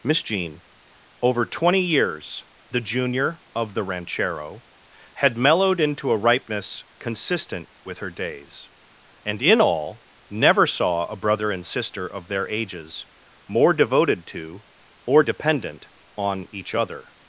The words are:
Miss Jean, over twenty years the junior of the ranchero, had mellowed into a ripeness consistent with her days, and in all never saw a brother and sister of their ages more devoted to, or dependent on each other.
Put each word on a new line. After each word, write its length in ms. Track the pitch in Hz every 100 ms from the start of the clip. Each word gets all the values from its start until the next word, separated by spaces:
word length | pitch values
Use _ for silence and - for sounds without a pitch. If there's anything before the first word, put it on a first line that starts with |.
Miss 200 | 127 156
Jean, 380 | - 104 85 76 - - - - - -
over 240 | 123 120
twenty 360 | 113 - 170 190
years 640 | 180 151 101 78 - - - - -
the 100 | 123
junior 600 | 107 117 127 127 143 165 -
of 220 | 117 113
the 80 | 101
ranchero, 800 | 95 90 87 - 95 80 76 107 - - - - -
had 220 | - 139 117
mellowed 420 | 135 170 190 175
into 300 | 147 143 135
a 80 | 110
ripeness 680 | 113 123 - 107 - - - -
consistent 680 | 120 113 - 175 - 92 80 -
with 160 | - 92
her 100 | 95
days, 600 | 85 90 71 71 - - _ - - - -
and 160 | 104 104
in 200 | 139 240
all 420 | 127 82 76 110 _ - -
never 360 | 104 143 185
saw 400 | 170 - 98 85 87
a 80 |
brother 360 | 104 107 107 107
and 140 | 95
sister 420 | 87 127 113 - 90
of 220 | 98 87
their 180 | 98 92
ages 600 | 110 107 90 80 - - - - - -
more 260 | 107 156
devoted 520 | 151 120 135 160 101
to, 380 | - 90 80 95 - _ - -
or 160 | - 147
dependent 680 | 107 107 151 147 87 76 - - - -
on 320 | 101 95 90
each 220 | 101 -
other. 360 | 113 107 76 - -